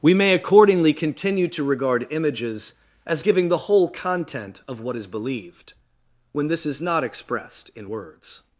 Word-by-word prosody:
We 165 +4 +7
may 195 0 +5
accordingly 185 -3 +6
continue 175 +5 -1
to 155 - -4
regard 135 -3 -1
images 120 -8 -4 0.3
as 165 -2 0
giving 185 -4 +2
the 175 - +2
whole 195 0 +2
content 150 - -5
of 125 -3 -10
what 125 +2 -7
is 105 -5 -9
believed, 110 -4 -9 0.6
when 145 0 -3
this 165 0 +2
is 145 -1 -3
not 170 -2 -1
expressed - - -7
in 105 -3 -16
words. 110 -1 -11
150 Hz, 160 wpm, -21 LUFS, 120-175 Hz, 0.6 s, We